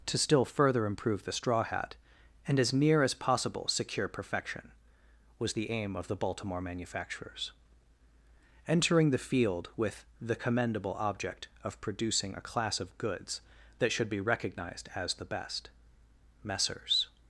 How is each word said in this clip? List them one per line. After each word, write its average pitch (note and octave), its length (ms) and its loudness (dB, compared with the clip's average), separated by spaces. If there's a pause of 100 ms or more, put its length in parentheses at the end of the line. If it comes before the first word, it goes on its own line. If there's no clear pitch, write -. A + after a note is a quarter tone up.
To - 100 0
still C3 280 6
further C3 400 4
improve G2+ 380 0
the - 80 -6
straw A2+ 320 2
hat, - 320 -4 (520)
and C#3 120 4
as A#2+ 140 4
near D3+ 300 6
as B2+ 100 2
possible - 540 0
secure - 400 -2
perfection, - 640 -6 (680)
was A2+ 140 0
the G#2+ 180 -2
aim G#2 260 -4
of F2+ 120 -6
the G#2 80 -2
Baltimore F#2 460 -4
manufacturers. - 880 -8 (1160)
Entering E3 420 6
the B2+ 80 4
field G#2 580 0
with G#2+ 300 -2 (140)
the A2+ 160 -2
commendable A#2 580 0
object G2 540 -4 (160)
of G2+ 160 -6
producing G2+ 560 -2
a - 80 -10
class - 380 -2
of F#2 180 -8
goods - 440 -6 (380)
that A#2+ 120 2
should A2 180 0
be G#2 100 -2
recognized F#2+ 760 -4
as F2+ 200 -4
the F#2 100 -10
best, - 440 -8 (760)
Messrs. - 680 0 (200)